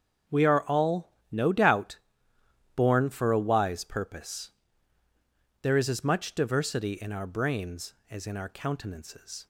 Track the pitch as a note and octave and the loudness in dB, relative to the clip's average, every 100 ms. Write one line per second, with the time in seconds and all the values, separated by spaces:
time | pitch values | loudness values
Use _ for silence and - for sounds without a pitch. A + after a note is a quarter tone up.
0 | _ _ _ D3 D3+ C#3+ - D3 D#3+ F3 | _ _ _ 2 4 4 2 2 2 -2
1 | - _ _ A2 C#3 F#3+ G3 G#2 G2 - | -6 _ _ 0 0 4 4 4 0 -18
2 | _ _ _ _ _ _ _ - B2 B2 | _ _ _ _ _ _ _ 2 4 6
3 | C3+ - A#2 A2+ G#2+ A2+ G2 F2 - G#2 | 2 0 2 2 4 2 2 -4 -6 -6
4 | F#2+ E2+ - - - _ _ _ _ _ | -6 -10 -12 -14 -14 _ _ _ _ _
5 | _ _ _ _ _ _ C3+ C#3 C3 A#2+ | _ _ _ _ _ _ 2 2 2 -2
6 | C#3+ F3 - - B2 C3 D3+ B2 G#2 G2+ | 0 -2 -2 -4 0 0 -2 -4 -4 -6
7 | G#2 G2+ F#2+ G2 C#3 B2 F2+ F2 - _ | -6 -6 -6 -2 -2 -2 -6 -10 -12 _
8 | _ G#2 G#2 G2+ F#2+ - C#3 G#2+ G#2+ E2 | _ -10 -8 -8 -8 -6 -6 -6 -8 -10
9 | - - - - | -14 -18 -16 -16